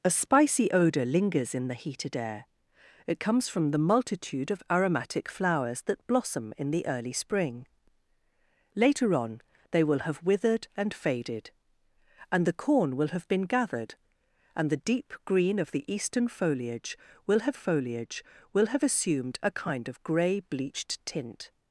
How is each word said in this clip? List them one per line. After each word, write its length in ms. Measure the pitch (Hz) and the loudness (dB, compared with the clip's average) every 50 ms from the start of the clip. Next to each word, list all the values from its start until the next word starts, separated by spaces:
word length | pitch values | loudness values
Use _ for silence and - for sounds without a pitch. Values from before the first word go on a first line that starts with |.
| - | 2
A 60 | 185 | 2
spicy 600 | - - - _ - 277 302 285 - - 226 - | 2 2 2 _ 6 6 6 6 4 2 2 4
odour 340 | - 185 175 165 151 151 123 | 4 4 4 4 4 2 0
lingers 480 | 123 139 180 202 202 170 147 123 - - | 2 2 2 2 2 2 0 -2 0 -4
in 140 | 127 123 | -4 -4
the 100 | 127 123 | -4 -6
heated 380 | 117 - 156 127 - - - - | -6 -8 -10 -8 -8 -8 -6 -4
air; 320 | 131 117 110 107 107 127 _ _ _ _ _ _ _ - - - - - | -4 -4 -4 -6 -10 -14 _ _ _ _ _ _ _ -20 -20 -20 -12 -6
it 140 | - 170 - | -6 -4 -2
comes 280 | - 208 233 254 247 - | 0 2 2 2 0 0
from 200 | - 185 160 147 | -2 0 0 2
the 160 | 147 151 156 | 2 2 4
multitude 640 | 170 214 247 247 - - 175 - - - 131 135 - | 4 4 2 2 -2 -8 -8 -8 -8 -6 -6 -4 -4
of 140 | 208 185 - | -6 -8 -2
aromatic 640 | _ 175 180 190 190 170 123 117 - - - - - | _ 0 2 2 2 2 0 -2 -4 -6 -6 -6 -6
flowers 540 | - - 190 180 170 147 127 120 120 - - | -6 -2 0 0 0 0 0 -2 -6 -6 -4
that 240 | - 202 _ _ | -4 -4 _ _
blossom 480 | - 240 254 - - - 139 113 107 - | 0 0 0 0 0 -6 -6 -6 -6 -8
in 140 | - 143 143 | -6 -4 -2
the 160 | 151 175 - | -2 -2 -2
early 260 | - 135 123 117 123 123 | -4 -4 -4 -6 -6 -6
spring. 540 | - - _ 214 196 180 139 117 120 131 _ _ _ _ _ _ _ _ _ _ _ _ _ _ _ _ _ _ _ _ _ _ | -8 -6 _ -2 -2 -2 -2 -4 -10 -16 _ _ _ _ _ _ _ _ _ _ _ _ _ _ _ _ _ _ _ _ _ _
Later 400 | 202 233 277 277 - 254 214 175 | 4 4 4 4 4 4 4 4
on 280 | 131 117 113 110 113 _ _ _ _ _ _ | 2 0 -2 -6 -12 _ _ _ _ _ _
they 140 | - 170 160 | 2 2 4
will 160 | 151 147 135 | 4 2 2
have 240 | - 160 147 - 165 | 0 -4 -6 -2 0
withered 440 | 180 196 196 - 226 226 220 - - _ | 0 2 2 2 2 0 0 -2 -8 _
and 160 | - 208 214 | -4 -4 -4
faded, 600 | - - - 160 131 120 117 - 117 110 _ - _ _ _ _ _ _ _ _ _ _ _ _ _ - - _ | -4 -2 -2 -2 -2 0 -4 -6 -8 -8 _ -14 _ _ _ _ _ _ _ _ _ _ _ _ _ -20 -6 _
and 160 | - 180 175 | 0 2 2
the 120 | 170 170 - | 2 0 0
corn 360 | - - 302 262 185 139 131 | 0 4 4 4 4 2 2
will 140 | 131 151 151 | 0 -2 0
have 180 | - 180 - | -2 -6 -2
been 180 | _ 190 185 190 | _ -2 -2 0
gathered, 480 | 180 247 254 247 190 - 117 113 - - _ _ _ _ _ _ _ _ _ _ _ _ | 0 0 0 0 0 -4 -6 -6 -8 -12 _ _ _ _ _ _ _ _ _ _ _ _
and 160 | - 160 147 | -2 0 0
the 320 | 151 143 _ - 240 262 - | 0 0 _ -2 -2 -2 -2
deep 100 | _ - - _ | _ -18 -16 _
green 360 | - 190 185 180 185 214 202 | 0 2 2 2 2 0 -2
of 100 | 170 - | -4 -2
the 160 | - 143 - | -4 -6 -4
eastern 400 | - 196 208 - - - 247 240 | -4 -6 -6 -6 -4 -2 0 -2
foliage 680 | 233 - - 190 165 143 127 120 120 117 113 - - - _ - - - - _ | -2 -2 -2 0 0 0 0 -2 -6 -8 -8 -8 -12 -12 _ -16 -20 -20 -10 _
will 140 | - 202 226 | 0 0 2
have 160 | 226 285 - | 2 -2 -4
foliage 720 | - - 196 170 147 127 120 117 117 117 _ - - - - - - - _ - | -2 -2 0 0 0 0 -2 -6 -6 -8 _ -10 -14 -14 -16 -20 -20 -20 _ 0
will 140 | 196 226 214 | 2 2 2
have 160 | 247 277 - | 2 0 0
assumed 540 | 269 - - - - 151 135 127 127 123 - - | 0 0 0 0 0 0 0 -2 -6 -8 -4 -4
a 80 | 202 | -4
kind 380 | - - - 180 143 127 113 131 | -4 -4 -6 -4 -6 -4 -6 -8
of 120 | 123 - _ | -12 -10 _
gray 340 | - 160 165 170 180 196 202 | -2 0 2 2 2 0 -2
bleached 680 | 185 _ 151 131 131 143 - - - - - - _ | -4 _ -6 -6 -6 -6 -8 -10 -8 -8 -10 -10 _
tint. 460 | - - 160 123 117 - _ - - _ _ _ _ | -8 -8 -8 -8 -8 -14 _ -18 -20 _ _ _ _